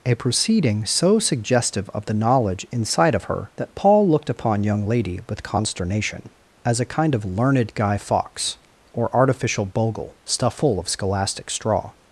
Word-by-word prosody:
a 120 -1 +3
proceeding 125 - +2
so 180 - +4
suggestive 120 - 0
of 105 0 -7
the 110 - -4
knowledge 110 -3 +1
inside 110 -8 +2
of - - -2
her, - - -6
that - - -8
Paul 205 -1 +5
looked 150 -2 +1
upon 110 -4 -1
young 105 0 -1
lady 105 -5 -2
with 105 - -8
consternation, 100 -3 -3 0.3
as 120 0 +1
a 125 - -1
kind 155 -2 0
of 110 -4 -2
learned 120 +4 +1
Guy 100 0 0
Fawkes, - - -2 0.3
or 115 -1 -3
artificial 125 -3 +2
Bogle, 110 +2 -4
stuffed - - 0
full - - 0
of - - -10
scholastic 95 0 -2
straw. - - -2
115 Hz, 165 wpm, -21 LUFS, 105-130 Hz, 0.3 s, Paul